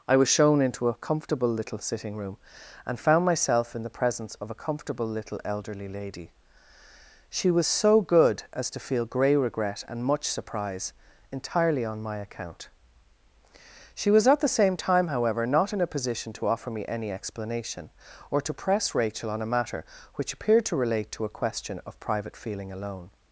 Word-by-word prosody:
I 130 - +6
was 135 -1 +6
shown 150 -1 +7
into 125 -2 +1
a 120 - +1
comfortable 155 -4 -1
little 110 -2 -3
sitting 105 0 -5
room, 100 -2 -8 0.5
and 125 0 -5
found 160 +2 +5
myself 120 -9 +2
in 115 - -5
the 115 - -9
presence 120 -3 -2
of 105 - -10
a 115 - -7
comfortable 145 -4 -5
little 110 -1 -6
elderly 105 -1 -6
lady. 100 -4 -10 1.0
She 185 - +2
was 170 -2 +3
so 215 +1 +6
good 170 -4 +5
as - - -3
to - - -8
feel 120 -3 -2
grey 135 +4 +3
regret 110 -7 -1
and 120 +1 -7
much 145 +3 +1
surprise, 100 -3 -4 0.4
entirely 145 0 0
on 110 -1 -6
my 110 -1 -6
account. 95 -5 -11 1.2
She - - -1
was 215 +2 +7
at 280 +3 +7
the 290 - +2
same 200 -7 +3
time, 180 -2 +3
however, 115 -4 0
not 155 - +2
in 205 - -2
a 175 - +3
position 125 -6 -4
to - - -5
offer 115 +2 -1
me 110 -3 -6
any 115 -2 -5
explanation, 110 +4 -6 0.4
or 145 - +2
to 150 +2 -4
press 200 +2 0
Rachel 110 0 -1
on 110 +1 -4
a - - -4
matter 120 0 -2 0.3
which - - -3
appeared 220 +1 +4
to - - 0
relate 115 -4 0
to 110 - -4
a 105 - -7
question - - -4
of - - -14
private 105 -1 -4
feeling 100 -4 -8
alone. 95 -1 -9
120 Hz, 185 wpm, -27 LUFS, 110-150 Hz, 1.2 s, shown